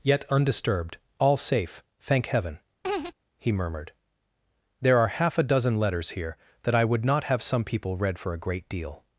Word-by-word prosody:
"Yet, 140 Hz, +1 st, +3 dB
undisturbed; 135 Hz, -11 st, +2 dB, 0.2 s
all 140 Hz, +1 st, +5 dB
safe, 130 Hz, -, 0 dB, 0.2 s
thank 135 Hz, -4 st, +1 dB
heaven!" 90 Hz, -, -2 dB, 0.8 s
he 115 Hz, -, -1 dB
murmured. 85 Hz, -6 st, -5 dB, 0.9 s
"There 130 Hz, -1 st, +6 dB
are 115 Hz, +6 st, +2 dB
half 170 Hz, 0 st, +1 dB
a 165 Hz, -, +5 dB
dozen 125 Hz, -4 st, +2 dB
letters 90 Hz, -6 st, 0 dB
here 80 Hz, -3 st, -7 dB, 0.3 s
that 120 Hz, -, 0 dB
I 115 Hz, 0 st, +5 dB
would 115 Hz, +1 st, 0 dB
not 145 Hz, +2 st, +2 dB
have 125 Hz, -4 st, 0 dB
some 125 Hz, -3 st, +3 dB
people 95 Hz, -3 st, -4 dB
read 95 Hz, -2 st, -2 dB
for 95 Hz, 0 st, -6 dB
a 85 Hz, -, -7 dB
great 90 Hz, 0 st, -6 dB
deal." 85 Hz, -4 st, -8 dB
115 Hz, 175 wpm, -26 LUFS, 90-135 Hz, 0.9 s, There